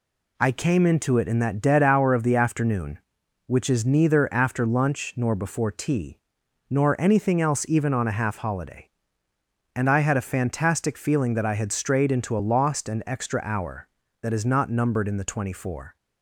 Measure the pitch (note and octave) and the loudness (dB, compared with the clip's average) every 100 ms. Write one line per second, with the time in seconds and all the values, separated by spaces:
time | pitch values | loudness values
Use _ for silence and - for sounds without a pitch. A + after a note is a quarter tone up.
0 | _ _ _ _ C3 B2 E3+ F3+ F3 E3 | _ _ _ _ -2 0 2 4 4 4
1 | - A#2+ F2+ A#2 A#2 G#2 C#3 D3 C#3 C#3 | 2 2 2 0 0 0 2 4 4 4
2 | C3+ B2+ A#2 A#2+ A#2+ - A#2 G2+ D2+ D2+ | 4 2 2 2 2 0 -2 0 -4 -10
3 | _ _ _ _ - B2+ C#3 A#2+ A#2 C#3+ | _ _ _ _ -2 -2 0 0 2 4
4 | D#3+ D3+ C#3 A#2+ B2+ - A#2 B2 C#3 - | 4 4 2 0 0 0 0 2 0 -2
5 | - - A#2 G#2 G2 - A2 - - B2 | -8 -4 -2 -2 -4 -4 -4 -4 -4 -4
6 | C#2+ - _ _ _ _ _ C3+ C#3+ - | -4 -14 _ _ _ _ _ 0 0 2
7 | F3 G#3+ G3 F3 D#3+ C#3+ - D#3+ D3 B2+ | 2 2 2 0 0 -2 0 0 0 0
8 | A2+ G#2 A2 - A2 F#2+ D2 - - _ | 0 -2 -4 -4 -6 -6 -8 -16 -20 _
9 | _ _ _ _ _ _ _ - C3 D3 | _ _ _ _ _ _ _ -2 2 4
10 | D3+ C3+ - C3+ B2 - E3 D3+ D#3 - | 4 0 0 -2 -2 0 0 0 -4 -4
11 | - D3 B2 A2+ G#2+ G#2+ G#2+ - - C3+ | -2 0 0 0 -2 -2 -4 -4 -2 0
12 | C#3 B2+ - A2 G#2 A#2+ C#3+ C#3 - A2 | 2 0 -2 -2 0 2 0 -2 -6 -6
13 | - B2+ - A#2+ - G#2 E2 C2+ - _ | -6 -8 -6 -6 -4 -4 -6 -10 -20 _
14 | _ _ A#2 A2 A#2 C3+ - A#2 A#2+ A2 | _ _ -4 -2 0 0 0 -2 0 0
15 | G#2 G2+ F#2+ - G2 F2+ G2 D2+ C2+ _ | -2 -4 -6 -6 -6 -6 -10 -10 -12 _
16 | _ _ | _ _